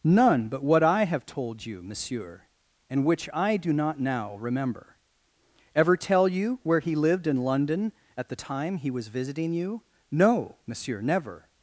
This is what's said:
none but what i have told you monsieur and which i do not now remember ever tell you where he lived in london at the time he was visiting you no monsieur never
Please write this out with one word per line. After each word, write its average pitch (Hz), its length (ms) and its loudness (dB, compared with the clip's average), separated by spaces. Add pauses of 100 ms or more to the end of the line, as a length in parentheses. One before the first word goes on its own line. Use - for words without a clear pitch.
none 170 460 4
but 135 140 -8
what 160 200 4
i 190 220 4
have 165 200 -4
told 113 400 -8
you 104 160 -10
monsieur 98 640 -8 (480)
and 135 140 0
which 160 280 0
i 196 220 0
do 170 160 -2
not 151 300 -2
now 120 340 -4
remember 120 640 -6 (760)
ever 160 220 6
tell 190 320 4
you 202 360 -2
where 160 180 4
he 165 120 -2
lived 160 320 2
in 147 120 2
london 143 560 0 (240)
at 127 100 -6
the 127 80 -8
time 147 460 -6
he 139 120 -4
was 123 180 -6
visiting 139 440 -6
you 185 300 -6 (280)
no 170 460 2 (100)
monsieur 117 360 -8
never 127 480 -4 (120)